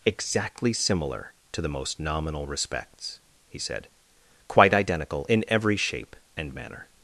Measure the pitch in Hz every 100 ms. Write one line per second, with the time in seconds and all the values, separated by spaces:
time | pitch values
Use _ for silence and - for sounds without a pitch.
0 | 110 - - 107 101 - 120 113 - 92
1 | 71 57 - _ _ - 80 69 67 -
2 | 78 78 78 76 71 71 - 64 - -
3 | - - _ _ _ - - 57 - _
4 | _ _ _ _ - - 98 101 98 82
5 | 73 73 - 113 - 110 110 104 - 65
6 | - - _ - 73 127 120 - - _